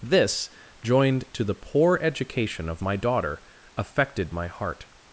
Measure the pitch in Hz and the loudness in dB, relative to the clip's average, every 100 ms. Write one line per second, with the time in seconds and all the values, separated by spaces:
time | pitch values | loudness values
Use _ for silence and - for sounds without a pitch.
0 | 117 180 107 - - - - - 110 131 | 4 4 4 0 -8 -14 -20 -8 2 4
1 | 135 131 117 - 104 98 - 143 170 180 | 4 2 -4 -4 -2 -4 0 4 4 4
2 | 160 143 127 - 110 - 82 82 95 101 | 0 -2 -4 -2 -4 -4 -6 -4 -2 0
3 | 117 123 82 73 - - - - 104 - | 0 0 -2 -6 -14 -20 -10 -8 -4 -2
4 | - - 82 85 87 - 95 - - - | -2 -2 -4 -4 -6 -6 -6 -6 -14 -20
5 | - | -20